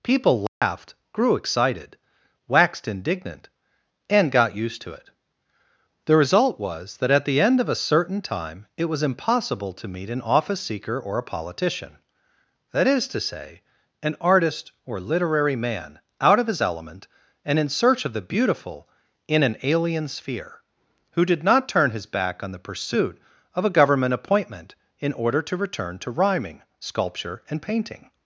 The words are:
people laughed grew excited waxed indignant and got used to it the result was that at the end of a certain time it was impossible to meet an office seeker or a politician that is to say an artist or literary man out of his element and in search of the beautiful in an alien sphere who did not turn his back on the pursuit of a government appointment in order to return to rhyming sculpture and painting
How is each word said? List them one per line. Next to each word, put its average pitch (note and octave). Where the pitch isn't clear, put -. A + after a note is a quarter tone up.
people A#3
laughed -
grew A3+
excited A#2
waxed D#3
indignant G#2+
and G3
got A#2
used A2+
to E2+
it -
the D#3
result G3
was F2+
that B2
at C#3
the C#3
end A#3+
of F#3
a B2+
certain F3+
time F2
it E3
was D#3
impossible B2+
to -
meet F#2+
an B2
office D#3
seeker A2
or G2+
a B2
politician E2+
that E3
is C#4
to A2+
say D2
an D#3
artist E3+
or G#2+
literary D3
man G2
out F3+
of A3+
his G3+
element E2
and D3
in D3
search B3
of A#2
the G#2+
beautiful D#3+
in D3+
an A2+
alien D#3+
sphere -
who F3
did E3
not B3+
turn D3
his G#2+
back F#2
on F#2+
the F#2
pursuit G#2
of F3+
a G#3+
government C#3
appointment A#2+
in C#3+
order A#2
to F3+
return G2
to -
rhyming C#3+
sculpture -
and D3+
painting -